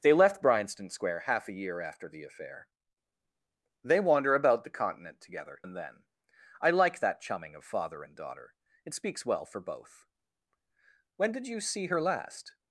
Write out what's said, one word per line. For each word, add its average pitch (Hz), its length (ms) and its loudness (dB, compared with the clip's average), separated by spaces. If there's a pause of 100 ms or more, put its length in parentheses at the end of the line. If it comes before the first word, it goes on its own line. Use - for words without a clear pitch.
They 147 120 8
left 190 280 6
Bryanston 104 480 2
Square 87 320 -4
half 120 260 -2
a 104 60 -10
year 92 260 -6
after 82 300 -10
the 78 140 -14
affair. 69 460 -16 (1120)
They 156 160 6
wander 147 340 4
about 139 300 6
the - 60 -14
Continent 85 520 -6
together, 76 400 -12
and 92 140 -14
then. 76 300 -12 (560)
I 165 100 4
like 180 280 4
that 98 220 0
chumming 82 340 -8
of 73 100 -18
father 80 380 -6
and 71 120 -18
daughter; 67 400 -14 (300)
it 151 100 -12
speaks - 320 -8
well 85 200 0
for 98 160 -12
both." 71 440 -12 (1080)
"When 214 160 0
did 262 160 -8
you 233 120 -6
see 196 260 -6
her 165 160 0
last?" - 540 -4 (140)